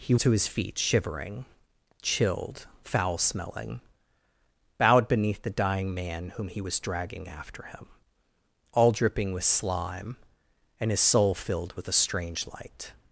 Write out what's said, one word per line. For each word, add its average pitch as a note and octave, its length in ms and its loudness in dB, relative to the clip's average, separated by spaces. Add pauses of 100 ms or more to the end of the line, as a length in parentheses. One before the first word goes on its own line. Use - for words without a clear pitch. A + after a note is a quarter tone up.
He B2+ 140 4
to B2 140 4
his G#2+ 180 4
feet, F#2+ 300 -6
shivering, F#2+ 640 -2 (560)
chilled, - 640 -2 (180)
foul F2+ 340 -2
smelling, A2 640 -4 (960)
bowed A#2 320 8
beneath G#2+ 320 2
the A#2 80 -4
dying F#2+ 440 0
man F2+ 360 -6
whom G2+ 180 -8
he G2 140 -6
was F#2 180 -4
dragging F2 480 -6
after - 360 -14
him, - 240 -16 (840)
all A#2 200 6
dripping G#2 420 0
with F#2 100 -4
slime, F#2 720 -2 (640)
and A2 100 0
his G2+ 120 2
soul G2+ 320 4
filled F2 400 -4
with - 120 -10
a F#2 60 -6
strange - 560 -2
light. - 460 -16 (180)